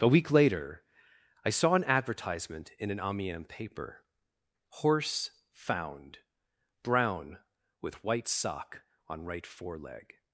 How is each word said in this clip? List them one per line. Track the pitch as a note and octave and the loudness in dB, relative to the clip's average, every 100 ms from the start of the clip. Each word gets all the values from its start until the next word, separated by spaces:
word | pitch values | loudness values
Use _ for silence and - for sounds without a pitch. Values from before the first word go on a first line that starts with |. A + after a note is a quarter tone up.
A | A#2+ | 8
week | D#3 D#3+ | 6 6
later | D3 D3 F2+ C#2+ D#2+ _ _ _ _ _ _ | 6 6 4 -6 -12 _ _ _ _ _ _
I | - | -2
saw | - E3 | 2 4
an | F#3 | 4
advertisement | C#3 C3 B2 A2+ G2 E2+ - D#2+ D#2 - | 4 2 2 -6 -4 -6 -6 -10 -12 -8
in | G#2 | -6
an | G2+ | -4
Amiens | F#2+ G2 F#2+ E2 E2 | -4 -4 -4 -6 -10
paper: | - - - C#2 - _ _ _ _ _ _ _ - | -12 -10 -10 -12 -14 _ _ _ _ _ _ _ -2
"Horse | D3+ D#3 D3 - - _ _ | 2 2 0 -6 -8 _ _
found. | _ - F#2+ D#2+ C#2+ C#2 - _ _ _ _ _ _ | _ -4 -4 -4 -10 -18 -20 _ _ _ _ _ _
Brown, | A#2+ B2 A#2 F2 D2 - _ _ _ _ | 0 2 2 -2 -8 -16 _ _ _ _
with | E2 - | -10 -6
white | G2+ A#2+ - | -2 -2 -2
sock | - G#2+ D2 - - _ _ - | -4 -4 -6 -12 -18 _ _ -12
on | D#2+ E2+ | -10 -8
right | F2 - | -10 -10
foreleg. | - F#2 D#2+ C#2 A1+ - - _ | -14 -12 -10 -12 -16 -18 -20 _